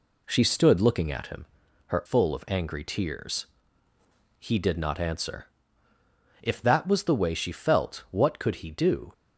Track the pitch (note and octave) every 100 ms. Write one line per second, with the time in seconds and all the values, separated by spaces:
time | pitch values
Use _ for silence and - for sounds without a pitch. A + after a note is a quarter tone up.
0 | _ _ - - A#2 - D#3+ F2+ A2+ -
1 | D#2 C#2 - - - _ _ _ _ -
2 | - B2+ F2 C#2+ - F#2+ D#2+ D2 D2+ -
3 | F2 - - - - _ _ _ _ _
4 | _ _ _ _ - A2+ F#2 E2+ D#2 E2+
5 | E2+ D#2+ - - - _ _ _ _ _
6 | _ _ _ _ A#2 - A#2+ D#3 F3+ G3
7 | - B2+ F2 E2 - - - B2+ C2 -
8 | - F#2+ D3 - A#2+ - E2+ D#2 E3+ D2
9 | A#1+ _ _